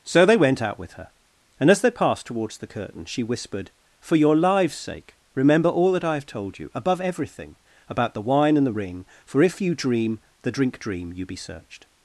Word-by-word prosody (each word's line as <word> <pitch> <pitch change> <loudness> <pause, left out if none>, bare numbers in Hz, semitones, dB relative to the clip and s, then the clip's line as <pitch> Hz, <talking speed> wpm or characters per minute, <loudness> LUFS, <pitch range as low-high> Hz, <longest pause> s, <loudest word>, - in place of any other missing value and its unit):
So 175 +1 +6
they 220 +4 +7
went 135 - +3
out 105 -2 -4
with - - -14
her, - - -18 0.5
and 145 - +5
as 200 0 +7
they 245 - +4
passed - - -1
towards 110 -3 -7
the - - -14
curtain 80 - -12
she 85 +9 -6
whispered: 110 -4 -7 0.3
"For - - -1
your 155 0 +5
lives' 185 0 +2
sake, - - -13 0.2
remember 150 +5 +4
all 175 +2 +2
that 180 -2 -1
I 160 - 0
have 145 -2 -5
told 100 -8 -10
you, - - -14
above 185 0 -1
everything, 180 -6 -7 0.3
about - - -2
the 105 - -8
wine 145 +6 +3
and 140 -2 +4
the 130 - -2
ring, 95 -3 -8 0.2
for 135 - 0
if 180 -2 +3
you 180 -4 -1
dream 115 -6 -2 0.2
the 125 - -3
drink 130 0 -2
dream 90 -5 -8
you 95 +1 -9
be 95 0 -12
searched. - - -15
135 Hz, 220 wpm, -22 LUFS, 110-170 Hz, 0.5 s, they